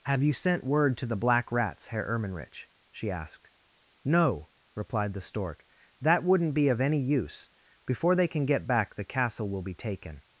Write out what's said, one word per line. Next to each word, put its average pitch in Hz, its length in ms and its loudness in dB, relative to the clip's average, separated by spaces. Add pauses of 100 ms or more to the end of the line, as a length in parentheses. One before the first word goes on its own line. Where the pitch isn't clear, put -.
"Have 135 180 2
you 147 100 4
sent 180 300 0
word 139 340 2
to - 80 -4
the 113 100 -2
black 120 360 2
rats, 113 360 -2
Herr 110 200 -4
Ermenrich?" 98 640 -6 (200)
she - 220 -6
asked. 80 380 -8 (540)
"No," 135 460 2 (240)
replied 104 400 -2
the 95 80 -6
stork, 92 440 -6 (360)
"that 156 220 2
wouldn't 170 300 2
be 147 160 4
of 120 120 2
any 147 180 2
use. 127 500 -2 (360)
Before 170 300 2
they 180 120 2
can 147 180 0
get 127 200 0
back, 117 300 0
the 104 80 -6
castle 117 460 -2
will 98 120 -2
be 90 120 -6
taken." 87 480 -8 (180)